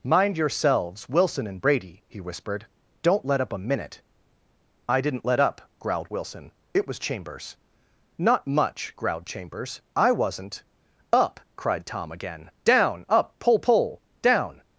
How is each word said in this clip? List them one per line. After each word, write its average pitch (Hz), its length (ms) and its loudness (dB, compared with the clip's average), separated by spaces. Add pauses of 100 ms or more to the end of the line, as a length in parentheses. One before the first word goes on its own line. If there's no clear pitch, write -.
"Mind 180 320 2
yourselves, 131 720 0
Wilson 151 380 2
and 95 160 -8
Brady!" 120 460 0
he - 120 -14
whispered. 98 460 -8 (380)
"Don't 180 200 4
let 135 160 2
up 127 140 -2
a 98 60 -6
minute." 104 420 -4 (880)
"I 127 100 2
didn't 131 260 -4
let 123 140 2
up," 131 380 0
growled 87 320 -4
Wilson. 82 440 -8 (200)
"It 202 140 0
was 135 100 -8
Chambers." - 580 -8 (640)
"Not 208 300 0
much!" - 480 -2
growled 87 300 -4
Chambers. 95 560 -10 (160)
"I 214 140 4
wasn't" 104 520 -4 (480)
"Up!" 247 300 2 (160)
cried 87 280 -4
Tom 82 280 -8
again. 85 360 -10 (140)
"Down! 147 460 2
Up! - 300 2
Pull, 233 200 4
pull! 196 420 2 (200)
Down!" 147 400 0 (160)